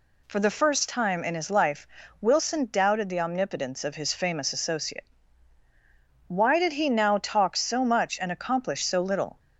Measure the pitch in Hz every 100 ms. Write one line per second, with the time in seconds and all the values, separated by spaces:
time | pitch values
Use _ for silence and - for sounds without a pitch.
0 | _ _ - 208 202 - 302 277 - 247
1 | 214 180 170 165 151 202 160 147 - -
2 | - - 208 302 - 320 240 196 196 214
3 | 202 180 170 175 190 151 131 131 - 151
4 | 147 - 180 165 - 156 - 156 - -
5 | _ _ _ _ _ _ _ _ _ _
6 | _ _ _ 180 226 320 359 285 302 226
7 | 208 208 - 214 180 - - 240 247 233
8 | 170 - 180 175 - 262 208 139 - 185
9 | 185 190 110 - _